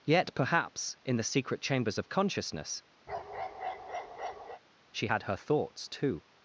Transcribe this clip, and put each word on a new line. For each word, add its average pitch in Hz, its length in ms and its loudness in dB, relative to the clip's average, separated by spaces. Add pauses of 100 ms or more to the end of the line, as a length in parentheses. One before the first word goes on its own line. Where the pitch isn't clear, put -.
Yet, - 300 4
perhaps, - 720 0
in 123 120 4
the 113 120 0
secret - 320 2
chambers 123 360 2
of 104 120 -4
consciousness, 110 720 0 (2000)
she - 180 -2
had 107 180 2
her 98 140 -2
thoughts, - 500 0
too. - 360 0 (220)